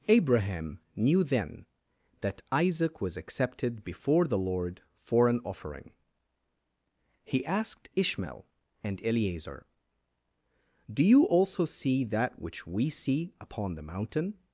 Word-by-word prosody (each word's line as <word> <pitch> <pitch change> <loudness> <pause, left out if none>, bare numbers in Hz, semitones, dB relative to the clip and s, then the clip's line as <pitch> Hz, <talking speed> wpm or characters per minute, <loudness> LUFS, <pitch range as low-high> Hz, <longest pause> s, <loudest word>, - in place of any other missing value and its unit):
Abraham 110 - +3 0.2
knew 150 - +4
then 125 - -2 0.6
that - - -4
Isaac 165 -2 +1
was 90 -3 -2
accepted 125 -3 -3
before 160 +10 +2
the 130 - 0
Lord 90 -1 -3 0.2
for 120 +1 +4
an 120 0 +2
offering. 75 -7 -10 1.3
He 130 -1 -2
asked 210 +5 -3
Ishmael 95 - -1 0.4
and 100 -3 -5
Eliezer, 105 -8 -2 1.3
"Do 140 +7 +3
you 255 - +9
also 185 0 +3
see 135 -3 +1
that 110 +3 -2
which - - -9
we 105 - -1
see 155 +3 0
upon 100 -6 -6
the 80 - -12
mountain?" 110 - -4
120 Hz, 120 wpm, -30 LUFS, -, 1.3 s, you